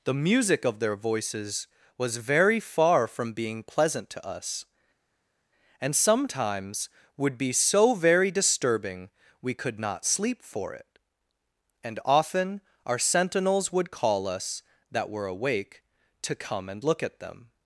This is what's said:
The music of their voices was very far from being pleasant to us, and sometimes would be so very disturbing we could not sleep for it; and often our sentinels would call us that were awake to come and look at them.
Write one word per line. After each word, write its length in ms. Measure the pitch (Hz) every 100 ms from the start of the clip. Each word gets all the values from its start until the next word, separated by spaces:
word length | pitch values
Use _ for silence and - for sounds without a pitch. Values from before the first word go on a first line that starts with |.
The 100 | -
music 520 | 135 160 247 208 160
of 140 | 127 107
their 160 | 113
voices 720 | 104 113 110 - 110 104 101 - _ _ -
was 200 | 123 117
very 420 | 117 147 190 226
far 480 | - - 160 165 113
from 260 | - 117
being 280 | 110 113 110
pleasant 480 | - - 160 139 95
to 140 | -
us, 400 | 98 87 - - - _ _ _ _ _ _ _ _ _ _ _
and 160 | 135 147
sometimes 920 | - 233 285 131 107 101 98 104 - _ _ -
would 220 | 139 120
be 140 | 131
so 420 | 123 - 202 226
very 360 | 214 165 175 190
disturbing 800 | 185 190 - 135 113 101 92 92 _ _ _
we 140 | 127
could 240 | - 135 110
not 260 | 107 87
sleep 380 | - - 220 247
for 320 | - 107 92
it; 240 | - - _ _ _ _ _ _ _ _ _
and 160 | 117 110
often 560 | - 147 156 185 185 202 _ _
our 140 | - 123
sentinels 720 | - 175 185 196 190 196 185
would 200 | 180 175
call 360 | - 117 101 98
us 360 | 92 - - _ _ _
that 180 | 117 95
were 180 | 104 98
awake 560 | 92 135 110 101 - _ _ _ _
to 120 | -
come 340 | 147 - 104 95
and 160 | 101
look 200 | 139 160
at 160 | 113 _
them. 320 | 87 90 117 _